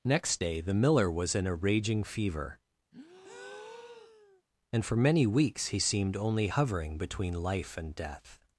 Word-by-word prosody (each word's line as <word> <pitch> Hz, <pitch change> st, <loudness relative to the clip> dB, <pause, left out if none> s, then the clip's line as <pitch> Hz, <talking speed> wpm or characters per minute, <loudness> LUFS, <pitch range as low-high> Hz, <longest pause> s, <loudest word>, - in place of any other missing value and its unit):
Next 140 Hz, -, +2 dB
day 85 Hz, -3 st, -3 dB
the 100 Hz, +4 st, -3 dB
miller 130 Hz, -, +5 dB
was 85 Hz, 0 st, -1 dB
in 100 Hz, -3 st, 0 dB
a 90 Hz, -2 st, -2 dB
raging 105 Hz, +3 st, +1 dB
fever, 90 Hz, -9 st, -5 dB, 2.1 s
and 115 Hz, -, +1 dB
for 115 Hz, -, -2 dB
many 145 Hz, +2 st, +5 dB
weeks 140 Hz, +7 st, +2 dB
he 100 Hz, -, -3 dB
seemed 95 Hz, +1 st, +1 dB
only 110 Hz, 0 st, 0 dB
hovering 95 Hz, -, -1 dB
between 90 Hz, +1 st, -5 dB
life 90 Hz, +2 st, -4 dB
and 80 Hz, -4 st, -9 dB
death. -, -, -11 dB
100 Hz, 145 wpm, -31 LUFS, 90-110 Hz, 2.1 s, miller